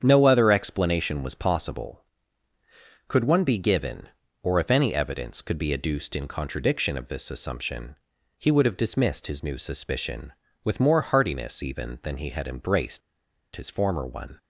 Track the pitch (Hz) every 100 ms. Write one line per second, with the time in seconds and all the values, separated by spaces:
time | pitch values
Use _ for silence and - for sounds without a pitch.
0 | 127 139 139 123 110 101 - - 87 85
1 | - 73 65 - 92 82 - - 55 -
2 | _ _ _ _ _ _ _ - - _
3 | _ 127 117 175 151 107 104 90 69 58
4 | - _ _ _ 90 90 82 131 131 71
5 | 71 65 60 - - 78 76 69 78 73
6 | - 71 71 - 76 78 117 147 - 69
7 | 62 67 - 67 - 64 - 60 60 -
8 | _ _ _ _ 147 147 127 92 113 -
9 | 117 71 - 71 76 64 - 73 - 65
10 | - 58 69 _ _ _ 107 - 135 160
11 | - 135 104 67 58 - 69 64 58 62
12 | 78 67 76 76 65 65 - 98 64 -
13 | _ _ _ _ _ - - - 101 82
14 | 64 62 57 67